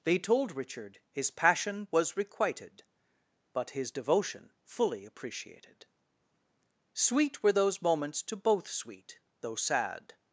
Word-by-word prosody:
They 170 +2 +4
told 230 +3 +1
Richard 105 -6 -9
his 140 0 -1
passion 200 +7 +3
was 165 0 +2
requited, 200 0 -3 0.7
but - - -4
his - - -5
devotion - - -1
fully 460 -1 -2
appreciated. - - -12 1.1
Sweet 290 +3 +3
were 205 - +7
those 195 -1 +2
moments 150 -3 +1
to 220 - -7
both 205 -2 +2
sweet, 105 -5 -8 0.2
though 115 - -7
sad. 110 - -1
185 Hz, 120 wpm, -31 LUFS, 145-210 Hz, 1.1 s, were